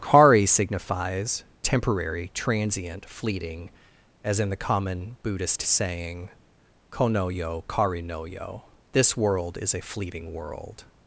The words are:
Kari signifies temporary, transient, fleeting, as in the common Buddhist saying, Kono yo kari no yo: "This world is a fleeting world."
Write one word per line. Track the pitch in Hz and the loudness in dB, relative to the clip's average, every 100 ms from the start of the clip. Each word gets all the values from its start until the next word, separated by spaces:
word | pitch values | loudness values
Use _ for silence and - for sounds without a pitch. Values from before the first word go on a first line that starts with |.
Kari | - 143 151 113 | 8 10 10 8
signifies | 98 - 98 98 - 92 92 92 107 - - _ | 6 2 0 -2 -4 -4 -2 -4 -4 -6 -10 _
temporary, | - 127 123 98 82 82 92 | 0 0 2 0 -2 -4 -6
transient, | - - 107 107 101 87 92 | -4 -2 0 0 -4 -6 -10
fleeting, | - - 113 95 82 82 85 - - _ _ _ | -14 -6 -4 -4 -6 -10 -14 -18 -20 _ _ _
as | 107 101 | -2 0
in | 101 | 0
the | 98 | -2
common | - 101 95 90 98 123 | 0 0 0 -4 -8 -8
Buddhist | 110 95 90 - | -6 -4 -4 -2
saying, | - - 92 87 85 87 92 - _ _ _ _ _ | 0 0 0 -4 -8 -10 -14 -18 _ _ _ _ _
Kono | - 120 107 92 | -2 2 2 0
yo | 90 82 82 - | -2 -4 -6 -4
kari | - 101 87 | 0 0 0
no | 85 80 | -6 -8
yo: | 82 90 90 104 - - _ | -10 -10 -10 -12 -16 -20 _
"This | 131 127 - | 2 2 2
world | 104 92 87 - | 2 2 0 -4
is | 98 | -4
a | 90 | -4
fleeting | - 107 92 85 82 | -6 -6 -6 -8 -10
world." | 82 78 - - 110 - _ | -10 -8 -10 -12 -16 -20 _